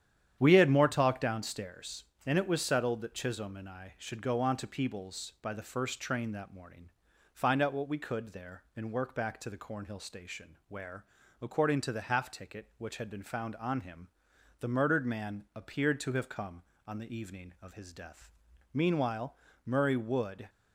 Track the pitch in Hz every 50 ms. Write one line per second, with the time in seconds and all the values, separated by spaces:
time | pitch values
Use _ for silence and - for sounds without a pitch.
0 | _ _ _ _ _ _ _ _ 131 151 175 190 180 143 135 143 147 143 - 151
1 | 135 131 127 - - 117 113 110 104 - - - 101 90 87 - - - - -
2 | - _ _ _ - 131 143 180 196 185 175 160 - - 143 127 117 123 120 113
3 | 110 113 _ - - 127 113 101 107 98 95 92 95 98 92 92 95 95 - _
4 | - - 123 113 104 131 120 120 127 131 131 123 - - - - 135 123 107 101
5 | 95 95 - - - - _ _ - 110 107 107 - - - 127 127 127 - -
6 | - - 131 120 117 113 104 101 98 95 95 92 90 87 85 87 87 87 _ _
7 | _ _ _ _ _ _ _ - - 127 131 139 143 139 135 139 143 139 151 147
8 | - - 123 110 117 107 95 92 90 90 92 92 _ _ _ 113 110 113 107 127
9 | 123 - - 120 113 110 - - - 113 98 98 - - 110 104 101 104 104 95
10 | - - - 98 87 90 - - 87 82 80 _ _ _ 101 101 95 90 90 101
11 | _ _ _ _ _ _ _ _ 120 120 - - 151 151 147 139 - - 110 110
12 | - - 123 127 131 - - - 98 - - 107 113 _ _ _ 113 110 - -
13 | 113 104 107 101 95 - - 117 113 110 107 - 113 120 135 131 98 90 85 85
14 | 87 - _ _ _ _ _ _ _ - _ _ - 117 120 131 143 147 160 156
15 | 131 120 113 110 107 104 104 101 104 _ _ 110 104 - - 143 139 151 147 131
16 | - 139 127 131 120 - - - 104 92 87 85 _ _ _ _ _ - 107 107
17 | 113 - 117 113 110 90 98 95 90 87 85 _ 95 92 - 110 98 90 85 -
18 | 113 - - - - - _ _ _ _ - - _ _ - 135 165 180 175 156
19 | 131 120 113 110 123 139 - _ _ - - _ _ 117 123 135 143 139 135 123
20 | 110 110 131 131 113 98 98 - 101 - _ _ _ _